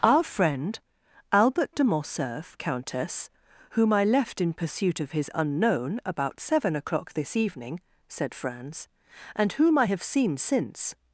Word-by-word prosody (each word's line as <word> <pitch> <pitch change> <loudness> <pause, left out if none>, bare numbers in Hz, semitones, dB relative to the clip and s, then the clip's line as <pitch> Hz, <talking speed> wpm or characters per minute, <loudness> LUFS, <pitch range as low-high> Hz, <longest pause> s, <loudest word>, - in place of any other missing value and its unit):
"Our 315 +3 +7
friend, 175 - 0 0.5
Albert 245 - +4
de 290 - +3
Morcerf, 150 - -2
countess, 125 0 -4 0.4
whom 225 -1 +4
I 200 -1 +5
left 240 +1 +2
in 170 -2 +1
pursuit 170 +1 -2
of 150 -2 -5
his 150 -2 -2
unknown 160 - +1
about 140 -7 -3
seven 280 - +1
o'clock 155 +2 -4
this 155 +4 -4
evening," 170 - -2 0.3
said 140 -5 -5
Franz, 130 +5 -8 0.5
"and 210 -2 +2
whom 315 +2 +5
I 260 -4 +5
have 195 -4 -1
seen 230 - +1
since." - - -2
175 Hz, 145 wpm, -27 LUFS, 145-225 Hz, 0.5 s, Our